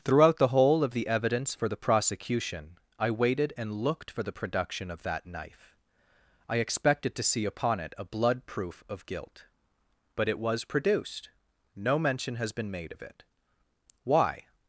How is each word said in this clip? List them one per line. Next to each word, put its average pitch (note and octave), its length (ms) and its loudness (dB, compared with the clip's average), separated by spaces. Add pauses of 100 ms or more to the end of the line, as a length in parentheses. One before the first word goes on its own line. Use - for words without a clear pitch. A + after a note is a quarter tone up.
Throughout D#3 340 8
the C3+ 100 6
whole C3+ 360 6
of B2+ 100 0
the A#2 140 -2
evidence A#2 460 0
for A2 160 -2
the G#2 80 -4
prosecution G#2 1000 -2 (200)
I A2+ 140 0
waited B2+ 440 2
and G#2+ 160 -6 (120)
looked D3 260 -4
for - 140 -6
the G2 80 -4
production F#2 600 -4
of E2+ 120 -10
that E2 240 -4
knife; E2 500 -14 (720)
I A#2 100 -2
expected - 580 0
to A2+ 80 -6
see A2 200 0
upon G#2+ 380 0
it D#2 160 -10
a G2+ 80 -8
blood A#2+ 400 0
proof - 420 -8
of G2+ 180 -10
guilt. - 400 -10 (680)
But A2 140 2
it G#2 100 -2
was A2+ 240 -2
produced; - 680 -2 (460)
no B2 240 0
mention C3 360 -2
has A2+ 160 -4
been G#2+ 200 -6
made E2+ 200 -8
of - 100 -14
it. - 220 -16 (800)
Why? B2 420 2 (240)